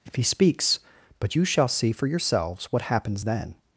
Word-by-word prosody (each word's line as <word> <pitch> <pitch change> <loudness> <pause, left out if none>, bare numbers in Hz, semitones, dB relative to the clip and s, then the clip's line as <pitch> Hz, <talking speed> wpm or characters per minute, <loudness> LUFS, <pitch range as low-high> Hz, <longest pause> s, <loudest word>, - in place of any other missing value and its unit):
If - - -16
he 125 - 0
speaks 175 +5 +4 0.4
but 105 +8 -3
you 165 - +4
shall 160 -6 +3
see 120 -2 +1
for 125 +5 -3
yourselves 95 - -2
what 125 -1 0
happens 105 -4 -3
then. 110 -1 -5
120 Hz, 190 wpm, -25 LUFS, 105-150 Hz, 0.4 s, speaks